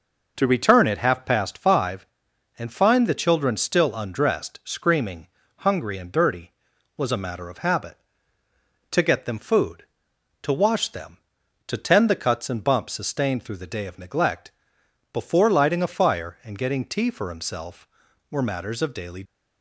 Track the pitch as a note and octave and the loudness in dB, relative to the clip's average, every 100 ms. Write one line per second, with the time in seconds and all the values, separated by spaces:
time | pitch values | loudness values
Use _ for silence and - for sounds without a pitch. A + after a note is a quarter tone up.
0 | _ _ _ - B2+ B2 - A#3+ C#3 G2+ | _ _ _ -2 2 4 6 6 6 2
1 | B2 B2+ - A#2 G2 - F#3+ F3 F#2 F#2+ | 0 0 0 0 0 0 2 2 2 -6
2 | _ _ _ _ _ - A#2 - G3+ B3+ | _ _ _ _ _ -12 -10 2 4 4
3 | A3+ C#3 - E3 C#3 A2 - F3+ D3+ G#2+ | 2 0 2 2 2 -2 0 2 2 0
4 | G2+ F2+ C#3+ D#2 - - - - F3 E3 | -6 -2 0 -2 -8 -16 -14 -2 0 2
5 | G#2+ E2 D#2+ _ _ _ G3 G3 A2 G2 | 0 -8 -16 _ _ _ -2 0 -4 -8
6 | F2+ C#3+ E3 F2+ F2 _ _ _ _ - | -4 0 0 -2 -16 _ _ _ _ -6
7 | C3 A2+ F#2 F2 F2 F2 F3 F3 E2+ - | -4 -2 -4 -8 -12 -6 -2 -2 -4 -18
8 | _ _ _ _ _ _ _ _ _ - | _ _ _ _ _ _ _ _ _ 0
9 | D#3+ C3 - A2 - A3 G#2 - _ _ | 2 0 -2 -8 0 0 0 -6 _ _
10 | _ _ _ _ - C#3 G#3 A3+ - F2+ | _ _ _ _ -4 0 2 2 -4 -8
11 | D2+ F#2 _ _ _ _ - G#2+ - F#3 | -14 -20 _ _ _ _ -8 -8 4 4
12 | A3+ G3 B2+ A#2 - A#2 A#2 B2+ - - | 6 2 0 0 -2 -2 2 0 0 -10
13 | G2 - C#3 B2+ - F#2+ F2 A2 G2 F2 | -8 -2 -2 -2 -6 -10 -8 -6 -8 -10
14 | F2+ D3 D#3 E2+ - _ _ _ _ _ | -8 -2 -2 -2 -16 _ _ _ _ _
15 | _ A#2+ - E3+ A3 F3 C#3+ F3 F3+ - | _ -8 0 2 4 4 2 0 -4 2
16 | F3+ F2+ E2+ - A#2 G2+ B2+ C3+ A#2+ - | 2 2 -6 -12 -14 -6 -4 -2 -4 -2
17 | A#3+ - F#2 E2 - F2 E2+ - _ _ | -4 -4 -8 -6 -10 -8 -10 -14 _ _
18 | _ _ _ D3 A#2+ F2+ F#2+ A#2 D#3 A#2+ | _ _ _ -4 -2 -4 -6 -4 -4 -4
19 | F2 F2+ G2 _ _ _ | -10 -12 -14 _ _ _